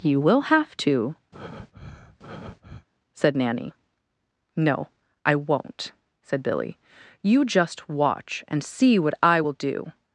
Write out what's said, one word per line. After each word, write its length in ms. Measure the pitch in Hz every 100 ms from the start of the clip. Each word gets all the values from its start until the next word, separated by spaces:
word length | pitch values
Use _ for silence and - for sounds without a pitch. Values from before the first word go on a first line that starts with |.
"You 160 | 156 139
will 300 | 151 254 277
have 260 | 311 311 -
to," 360 | - 135 113 160 _ - - - - - - - - _ - - - - - - _ _ _
said 220 | - 151 135
Nanny. 380 | 123 117 - _ _ _ _ _ _ _ _ -
"No, 320 | 156 - - _ _ _ -
I 100 | 147
won't," 560 | 147 139 - - - _ _ _
said 200 | - 135
Billy. 360 | 127 73 57 - _ - - _
"You 220 | 196 254
just 460 | 262 190 165 - -
watch 520 | 147 143 - - - -
and 160 | 147
see 340 | - - 262 214
what 160 | 151 -
I 200 | 170 170
will 140 | 151
do! 380 | 139 139 - - _ _